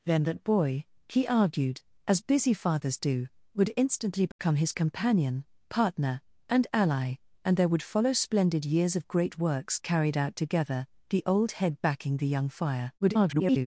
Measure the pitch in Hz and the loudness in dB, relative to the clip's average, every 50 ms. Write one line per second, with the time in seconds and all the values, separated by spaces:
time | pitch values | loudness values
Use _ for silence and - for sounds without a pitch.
0 | _ 170 165 156 151 160 165 - _ - 214 202 156 139 131 139 - _ - - | _ 0 2 2 2 0 -2 -4 _ 0 2 2 2 0 -2 -4 -8 _ -20 -20
1 | _ - - 254 262 - 247 226 208 170 - 156 135 131 131 - _ _ - - | _ -2 -2 -2 0 2 2 2 2 2 2 -2 -2 -2 -4 -6 _ _ -20 -10
2 | _ - 196 180 - - 277 285 - 269 214 - - 180 160 147 - 135 131 - | _ 0 0 0 2 0 0 2 2 0 0 0 0 -2 -2 0 -2 -4 -6 -2
3 | - 147 131 123 123 - _ - - - _ 202 196 202 - - 254 269 - - | -2 -2 -2 -2 -4 -8 _ -20 -20 -10 _ 0 0 0 2 -2 0 0 -2 -4
4 | 233 202 175 190 190 - - _ - 170 151 147 160 156 - - 165 156 - - | -6 -4 -2 -2 -2 -2 -2 _ -2 0 2 2 0 -2 -2 -2 -2 -2 -2 -2
5 | 185 247 226 185 143 131 127 135 139 _ - - _ _ - 233 233 233 - - | 0 2 2 2 2 0 -2 -6 -8 _ -20 -20 _ _ -2 0 0 0 0 -2
6 | 143 131 127 135 _ - - - _ - 247 254 247 - - 214 202 165 143 135 | -2 -2 -2 -4 _ -16 -20 -20 _ 0 0 0 2 2 2 2 2 2 2 0
7 | 131 131 131 - - - - _ _ 185 185 175 180 170 170 160 - - - 214 | -2 -4 -6 -8 -12 -20 -20 _ _ 0 2 2 4 2 2 0 -2 -2 -2 0
8 | 226 262 262 - - - 220 208 185 180 165 156 147 143 151 170 175 180 175 180 | 0 2 0 -2 -2 0 0 2 2 2 0 0 -2 0 0 0 0 0 -2 -4
9 | - _ - 175 175 185 - 160 170 165 143 131 - - - - - - 175 165 | -6 _ 0 0 0 0 -2 -2 -2 -2 -2 -2 -4 -6 -8 -8 -4 -2 0 0
10 | 156 156 143 147 143 139 - - 160 147 - 165 151 - 135 127 131 _ - - | 0 0 0 0 -2 -2 -2 -6 -4 -2 0 -2 0 0 -4 -6 -6 _ -14 -20
11 | _ _ - 185 - - 185 202 226 226 - - 190 175 147 - - 160 143 - | _ _ -2 -2 0 0 0 0 0 -2 -2 -2 -2 -2 -2 0 -2 -2 -2 -2
12 | - 139 139 135 147 139 143 135 135 139 - - 170 147 135 123 123 123 _ _ | -2 -4 -2 -2 -2 -2 -2 -2 -2 -4 -4 -4 -4 -4 -2 -4 -6 -8 _ _
13 | 196 185 208 220 202 160 - 151 185 185 262 135 127 _ _ | -2 2 4 4 2 4 2 2 2 4 2 2 0 _ _